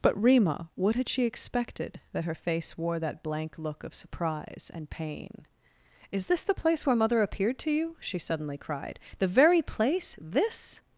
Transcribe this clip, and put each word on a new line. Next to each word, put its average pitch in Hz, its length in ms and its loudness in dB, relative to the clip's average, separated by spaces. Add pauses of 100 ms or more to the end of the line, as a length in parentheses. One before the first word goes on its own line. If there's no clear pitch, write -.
But - 200 4
Rima, 214 540 4
what 202 200 2
had 247 120 -2
she - 180 0
expected - 720 -4 (140)
that 165 120 -2
her 165 100 -4
face - 420 -4
wore 170 220 -2
that 156 240 -4
blank 156 340 -4
look 156 260 -6
of - 120 -10
surprise - 760 -6
and 156 160 -10
pain? - 560 -8 (640)
"Is 196 160 -2
this - 180 0
the 381 100 2
place - 320 0
where 254 80 4
mother 226 260 4
appeared 208 380 0
to 311 120 -2
you?" 330 280 0
she - 180 -8
suddenly 151 400 -4
cried. - 440 -8 (180)
"The 190 80 2
very 302 340 6
place 285 600 0
this! 247 580 0 (180)